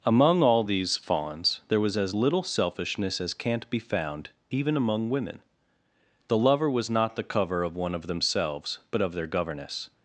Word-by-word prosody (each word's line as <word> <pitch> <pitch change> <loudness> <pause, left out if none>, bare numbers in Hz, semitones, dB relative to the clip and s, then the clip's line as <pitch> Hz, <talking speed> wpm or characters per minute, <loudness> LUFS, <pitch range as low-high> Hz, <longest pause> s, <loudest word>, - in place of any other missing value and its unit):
Among 145 +10 +6
all 115 -4 +6
these 95 -4 +1
Fawns 75 +4 0
there 110 - +3
was 105 0 0
as 100 0 -1
little 140 - +2
selfishness 95 - -2
as 90 -1 -3
can't 115 -1 -3
be 120 - -1
found, 80 -9 -4 0.2
even 145 +4 0
among 115 -3 0
women. 135 0 -3 0.9
The 115 -1 +3
lover 140 +6 +4
was 120 -3 -1
not 110 0 +1
the - - -3
cover 90 -4 -1
of 85 0 -5
one 90 -1 -3
of 80 -1 -8
themselves, 75 -4 -1
but - - 0
of 95 -4 0
their 85 -2 -4
governess. 80 -4 -4
105 Hz, 180 wpm, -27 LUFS, 85-120 Hz, 0.9 s, Among